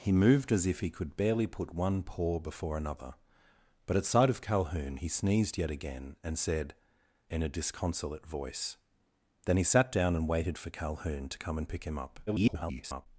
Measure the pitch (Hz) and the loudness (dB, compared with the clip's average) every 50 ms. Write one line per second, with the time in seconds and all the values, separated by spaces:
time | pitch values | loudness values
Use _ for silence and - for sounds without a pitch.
0 | - 104 95 92 98 117 135 143 127 - 117 95 87 95 87 - - 85 - - | 4 4 6 8 8 8 8 6 4 2 2 2 2 0 0 0 -4 -6 -4 -4
1 | 90 73 - - 101 107 113 113 113 92 - - 90 - - 82 90 98 98 95 | -6 -6 -2 0 2 2 2 2 0 -2 -2 -6 -6 -4 -2 0 0 0 0 0
2 | 90 - - - 87 85 85 82 78 80 - - - 80 76 78 76 76 71 - | -2 -6 -4 -2 0 0 0 -2 -4 -8 -8 -6 -4 -4 -2 -2 -4 -4 -6 -8
3 | 67 64 - - _ _ _ _ _ _ _ _ _ _ _ _ _ - - 98 | -10 -14 -14 -16 _ _ _ _ _ _ _ _ _ _ _ _ _ 0 0 0
4 | 95 - - 117 131 131 117 - - - 107 98 90 71 87 82 71 69 69 67 | 2 4 6 6 6 6 4 -2 -2 0 2 2 2 0 -2 -4 -4 -4 -6 -6
5 | 78 80 - - - 98 101 110 107 - - - 85 76 76 69 78 73 67 65 | -6 -6 -4 0 2 4 4 4 4 2 0 -2 -2 -2 -2 -6 -6 -8 -8 -8
6 | 67 69 73 _ - 82 80 80 - - 82 78 73 71 - _ _ _ _ _ | -10 -12 -14 _ -6 -4 -4 -2 -2 0 0 -2 -2 -4 -10 _ _ _ _ _
7 | _ _ _ _ _ _ 82 80 80 73 71 82 78 - - - 92 87 82 - | _ _ _ _ _ _ -2 -2 -2 0 -2 -4 -6 -6 -4 -2 -2 -2 -2 -2
8 | - 73 76 - - 80 78 71 69 65 - - - - - _ _ _ _ _ | -4 -6 -6 -8 -10 -8 -6 -6 -6 -6 -8 -8 -8 -10 -10 _ _ _ _ _
9 | _ _ _ _ _ _ _ _ _ - 90 95 90 - - 123 131 - - 98 | _ _ _ _ _ _ _ _ _ 2 4 4 4 6 6 4 4 4 2 2
10 | 90 90 87 82 80 80 82 82 76 87 78 - - 80 - - 82 80 78 - | 2 4 2 2 2 2 0 0 0 -2 -4 -6 -10 -12 -10 -6 -6 -6 -6 -4
11 | - 90 76 69 67 67 - - - - 80 80 78 - - 82 - 82 78 71 | -4 -4 -4 -4 -6 -8 -10 -10 -8 -6 -4 -4 -4 -4 -6 -8 -6 -6 -6 -6
12 | 65 - - - - 107 104 92 101 - - - 87 82 67 62 - - 67 65 | -8 -10 -12 -10 -6 -4 0 2 2 2 2 0 -6 -6 -6 -8 -8 -10 -10 -10
13 | - - - | -10 -14 -20